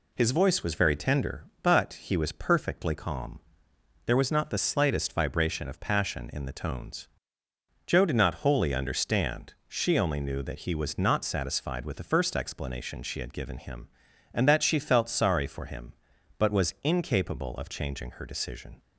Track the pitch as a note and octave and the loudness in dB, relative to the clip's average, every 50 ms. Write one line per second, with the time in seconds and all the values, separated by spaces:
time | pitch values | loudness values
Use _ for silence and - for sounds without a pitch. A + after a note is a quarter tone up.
0 | _ _ _ - A#2+ A2+ C3 D#3+ F#3+ G3 F3+ - - E2+ D#2 - F2+ D#2+ D2+ - | _ _ _ 0 0 2 4 4 4 4 2 0 -2 -4 2 4 4 4 4 2
1 | - - C#3 D3 G2+ - - C#2+ - - _ _ - F3 F3 C3+ - - - - | 2 2 2 2 2 0 -4 -6 -12 -16 _ _ 2 4 4 4 4 0 -10 -18
2 | - - G3 E3+ D#2 - - _ - - F3 D#3+ - - - - - E2+ D#2 - | -4 -2 0 0 0 0 -4 _ 2 2 2 2 2 -4 -6 -2 -2 -2 -2 -2
3 | - F2 D2+ C2 A#1+ - - - _ _ _ _ _ _ _ _ _ _ _ _ | -2 -4 -4 -4 -6 -8 -10 -14 _ _ _ _ _ _ _ _ _ _ _ _
4 | _ - A#2+ C3 C3+ C3 D#3 D3+ D3+ - - G2+ - - - C#3+ D3 C#3+ A2 D#2+ | _ 2 2 2 4 2 0 0 0 0 -4 -2 -2 -2 0 2 2 2 2 0
5 | - - - E2+ D#2 C#2 - E2 D#2+ D#2+ - - D2+ C2+ C2+ - - - G#2 G2+ | -2 -2 0 0 0 2 2 2 2 2 0 -4 -6 -6 -8 -8 -4 0 0 0
6 | G2 - - - A#1 B1 - D2+ C#2 C2 C2 - - E2+ C2+ B1 A1 - - - | 0 -2 -4 -8 -8 -6 -6 -6 -6 -6 -6 -6 -4 -4 -4 -4 -8 -10 -12 -14
7 | - _ _ _ _ _ _ _ _ _ _ _ _ _ _ _ _ - - F3+ | -16 _ _ _ _ _ _ _ _ _ _ _ _ _ _ _ _ 4 4 4
8 | G3 F3+ C3 A2+ G2+ F2 E2 - - C#3 D3 B2+ F2+ D2 C2+ C2 C2+ B1+ C2 - | 4 6 4 4 4 4 4 2 2 2 4 4 2 2 2 0 -2 -2 -2 -4
9 | - - A2 G#2 E2+ B1 A1 G#1+ A#1 - - _ _ _ - - - F3+ E3+ B2+ | 0 0 2 2 2 0 -2 -6 -12 -16 -20 _ _ _ -8 -4 0 2 2 4
10 | F#2 E2 D2 D2 C#2 C#2 C2+ C#2 C2+ C2 C2+ - - F#2 E2+ D2+ D#2 D2 - - | 2 2 0 0 -2 -2 -2 -2 -4 -6 -8 -6 -4 -2 -2 0 -2 -2 -2 0
11 | F#2 G#2+ C#3+ - - - - D#2 C2+ C2 - - - - B1+ B1 A#1+ D2+ C#2+ - | 2 2 2 0 -2 -4 -4 -4 -4 -4 -6 -6 -6 -6 -6 -6 -6 -8 -8 -8
12 | F2 - - E3+ F3 - - C2+ B1 - - - C#2 B1+ B1+ B1 - - - B1+ | -4 0 0 0 0 0 -2 -4 -4 -6 -8 -8 -6 -6 -6 -6 -6 -8 -8 -8
13 | A#1+ - - C#2 B1 B1 - D2+ C2+ B1+ B1+ - - - C2 A#1 A#1+ - _ _ | -8 -6 -6 -6 -8 -6 -6 -8 -6 -6 -8 -8 -8 -10 -10 -10 -12 -16 _ _
14 | _ _ _ _ _ _ - A#2+ C3 C#3 D3+ D3+ - - - D3 - - C3 A#2+ | _ _ _ _ _ _ -2 2 4 4 4 4 2 0 0 0 2 4 4 4
15 | A2+ - - - A#2 G2 F2+ D#2 C#2 C#2 - - C#2+ C#2 D2+ A1+ A#1+ A#1 - _ | 4 2 0 2 2 2 4 2 0 -2 -6 -10 -10 -8 -10 -10 -10 -14 -18 _
16 | _ _ _ _ _ _ _ _ A2 G#2 G#2 G2 F2+ - - _ - D3 F3 F3+ | _ _ _ _ _ _ _ _ 2 2 4 2 2 0 -2 _ -2 0 0 0
17 | E3 - A#2+ G2 F2 - D2+ B1+ C2 B1+ A#1 A1+ C2+ - - - D2+ C#2+ C2+ - | 0 2 0 0 0 0 -4 -4 -4 -6 -6 -6 -8 -8 -6 -4 -4 -4 -4 -6
18 | B1 B1 - - C2 A#1+ - - - - A#1 G#1+ - - - - _ _ _ | -8 -10 -8 -10 -10 -10 -8 -8 -8 -8 -8 -10 -12 -16 -18 -18 _ _ _